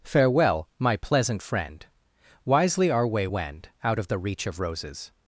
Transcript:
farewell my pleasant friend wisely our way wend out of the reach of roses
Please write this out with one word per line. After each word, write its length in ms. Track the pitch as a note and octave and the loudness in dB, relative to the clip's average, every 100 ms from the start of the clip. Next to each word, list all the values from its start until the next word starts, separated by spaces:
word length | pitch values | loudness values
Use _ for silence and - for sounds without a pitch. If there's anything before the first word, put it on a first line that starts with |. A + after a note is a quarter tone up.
farewell 640 | - D3+ C3 C3+ C#3+ D#2+ - _ | 2 4 4 4 4 2 -4 _
my 180 | B2+ G#2 | 0 0
pleasant 440 | - D3 C3 G#2 | 0 0 2 -4
friend 440 | - G#2+ D2+ D#2 - _ _ _ _ _ | -4 -4 -4 -12 -20 _ _ _ _ _
wisely 460 | - C#3 F3+ F#3+ F#3 | 0 2 2 2 2
our 180 | A#2 A#2+ | 2 2
way 200 | G#2+ F#2+ | 0 0
wend 420 | F#2+ D2+ D#2 - _ | -2 -4 -10 -18 _
out 140 | A#2 A2+ | -2 -2
of 100 | F#2+ | -2
the 100 | G2 | -4
reach 280 | G2 F#2+ G#2 | -4 -4 -6
of 140 | E2+ | -4
roses 520 | F2 E2 D2+ C#2+ - _ _ | -4 -4 -10 -12 -16 _ _